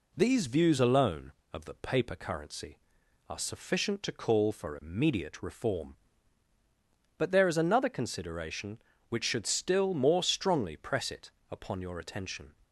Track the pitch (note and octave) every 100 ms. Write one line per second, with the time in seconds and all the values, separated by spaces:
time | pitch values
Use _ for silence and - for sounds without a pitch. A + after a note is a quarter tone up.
0 | _ - A3+ C4 C#3 C#3 E3+ C3+ B2 C3+
1 | B2 D2+ C2+ - _ D#2+ D#2 - - C3
2 | A#2+ - - E2 D2 - D#2+ - _ _
3 | _ _ _ E2 - - - F#3 - G3+
4 | - - - A2 G#2+ - D#2 D2 D2+ F#2+
5 | D#3+ A2 D2+ - F#2 - A#2 F2+ C#2 C#2
6 | _ _ _ _ _ _ _ _ _ _
7 | _ _ D#3+ F#3 F#3+ D#3+ D#3+ A#3 C4+ -
8 | A#2 - E2+ E2 D#2+ - G2+ G#2+ _ _
9 | _ A#2 - B2 - - - F#3+ F#3+ E3+
10 | C3 F3+ E3 - G3 E3 F#2 D2+ - C3
11 | - - - _ _ G#2 - F#2+ F2+ F2
12 | D#2+ G#2 F#2+ - D2 _ _